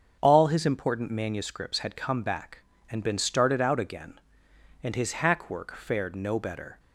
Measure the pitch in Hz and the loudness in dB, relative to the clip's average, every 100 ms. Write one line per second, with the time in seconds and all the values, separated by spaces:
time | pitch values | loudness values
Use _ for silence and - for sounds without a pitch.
0 | _ _ 139 151 156 160 156 131 139 117 | _ _ 8 8 8 4 2 0 0 -2
1 | 117 110 110 107 - - - - 110 - | -2 -2 -2 -4 -6 -8 -6 -4 -4 -6
2 | - 131 104 90 - - _ _ - 113 | -4 -2 -2 -4 -8 -20 _ _ -8 -4
3 | 107 101 - 131 127 131 127 135 95 87 | -2 0 0 2 4 4 2 0 -2 -8
4 | - - _ _ _ - - - 131 113 | -14 -20 _ _ _ -20 -20 -10 -6 -4
5 | 117 - 160 170 - 87 87 - - 110 | -4 0 2 0 -2 -10 -10 -16 -4 -2
6 | 92 95 101 110 101 80 73 - _ | -2 -4 -2 -2 -4 -8 -14 -18 _